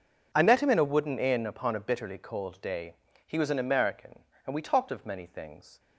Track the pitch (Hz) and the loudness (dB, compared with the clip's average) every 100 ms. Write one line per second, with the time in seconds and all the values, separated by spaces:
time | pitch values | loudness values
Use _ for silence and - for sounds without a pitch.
0 | _ _ _ 151 175 247 285 202 143 147 | _ _ _ 4 6 6 4 4 4 2
1 | 147 123 131 123 110 - 127 110 98 123 | 0 -2 0 0 -2 -4 -2 -2 -2 -4
2 | 101 95 - 107 95 - 101 90 85 _ | -4 -10 -8 -6 -6 -8 -6 -6 -8 _
3 | _ _ _ 160 143 139 127 135 107 - | _ _ _ -2 0 -2 0 2 0 -2
4 | - - _ _ - 147 151 269 254 113 | -20 -20 _ _ -8 -8 0 0 0 -10
5 | 110 95 87 - 78 80 - - _ | -8 -10 -10 -12 -12 -16 -20 -20 _